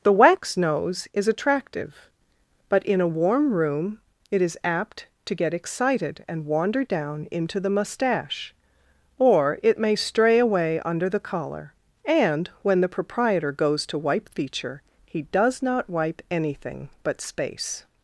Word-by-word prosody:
The 205 - +7
wax 285 - +7
nose 175 +1 -1
is 205 +1 -1
attractive, 275 +4 -1 0.6
but 195 -1 +3
in 195 -3 +2
a 175 -1 +2
warm 215 - +2
room 165 +5 -1 0.3
it 200 -2 +2
is 175 -2 0
apt 175 +5 -3 0.2
to 200 - -3
get 170 -4 -1
excited 250 +8 -2
and 160 -2 -7
wander 180 - +1
down 150 - -5
into 170 +4 -3
the 195 0 -2
mustache, 205 +5 -2 0.6
or 155 - +5
it 225 - +4
may 220 -1 +2
stray 225 +3 +4
away 175 -9 +2
under 170 +2 -2
the 210 +2 -1
collar, - - -8 0.3
and 185 - +2
when 195 -2 +4
the 180 - +2
proprietor 185 -3 0
goes 150 +1 0
to - - -5
wipe 155 +8 -2
feature 135 +1 -6 0.2
he 165 - -6
does 210 - +1
not 255 -3 -1
wipe 165 -2 -3
anything 140 - -5
but - - -4
space. - - -6
185 Hz, 150 wpm, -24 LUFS, 160-220 Hz, 0.6 s, The